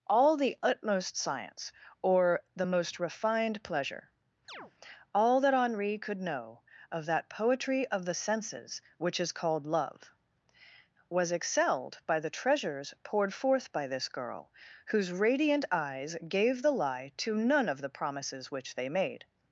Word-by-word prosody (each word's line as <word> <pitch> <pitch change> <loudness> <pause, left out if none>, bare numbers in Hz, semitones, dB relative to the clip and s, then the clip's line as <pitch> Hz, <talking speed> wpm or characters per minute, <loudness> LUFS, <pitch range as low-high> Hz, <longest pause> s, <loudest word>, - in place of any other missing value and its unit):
All 265 +10 +7
the 275 -6 +1
utmost 195 -3 +1
science - - -4 0.3
or 180 -2 +5
the 185 - -1
most 175 -1 0
refined 220 +4 0
pleasure, 145 -6 -4 1.0
all 230 +6 +6
that 275 -1 +5
Henri 215 -4 +1
could 205 -2 -6
know 120 -10 -6 0.3
of 165 -2 -5
that 165 -1 0
poetry 260 +3 +1
of 195 -3 -2
the 175 - -1
senses 215 +4 -3 0.2
which 175 +2 -1
is 170 -4 0
called 160 -3 -1
love, 155 -3 -2 1.0
was 175 0 +1
excelled 310 - +1
by 160 -2 +2
the 160 0 -4
treasures 155 - 0
poured 200 -2 0
forth 265 -1 +1
by 150 -4 -3
this 130 0 -3
girl, - - -9 0.3
whose 200 -4 +1
radiant 280 +9 +3
eyes 145 -1 -2
gave 235 +9 +2
the 300 - +5
lie 135 - -2
to 220 - -1
none 245 +3 +4
of 140 - -3
the 140 -1 -8
promises 140 -1 -5
which 135 -2 -7
they 125 +1 -3
made. 190 +5 -1
185 Hz, 150 wpm, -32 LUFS, 155-235 Hz, 1.0 s, All